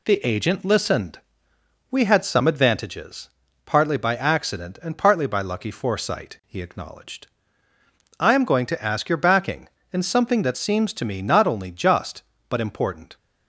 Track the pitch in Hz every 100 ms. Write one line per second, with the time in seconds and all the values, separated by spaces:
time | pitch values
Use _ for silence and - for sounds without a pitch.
0 | - 208 127 107 147 185 190 208 - 147
1 | 87 - _ _ _ _ _ _ _ 269
2 | 208 208 - 123 139 139 131 110 92 -
3 | 78 - - _ _ _ - 147 151 139
4 | 113 120 139 160 - 87 87 - 165 156
5 | 196 180 135 101 95 90 110 - 131 104
6 | - 87 - - _ 98 87 - 76 85
7 | - - - _ _ _ _ _ _ _
8 | _ _ 170 160 127 131 123 - 107 107
9 | - 160 175 190 185 71 - _ _ 180
10 | 180 240 240 240 135 127 - 214 220 -
11 | 117 95 98 175 202 110 92 87 185 139
12 | - - _ _ _ 117 110 - 113 80
13 | 80 - _ _